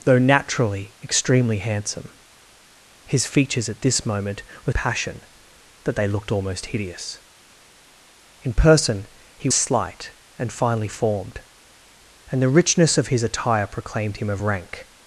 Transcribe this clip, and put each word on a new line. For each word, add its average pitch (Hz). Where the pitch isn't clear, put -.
Though 131
naturally 123
extremely 120
handsome, 104
his -
features 135
at 104
this -
moment 101
were 131
passion -
that 139
they 107
looked 101
almost 98
hideous. -
In 127
person 147
he 139
slight -
and 120
finely 117
formed; 104
and 131
the 131
richness 160
of 135
his 120
attire 110
proclaimed 107
him 117
of 101
rank. 101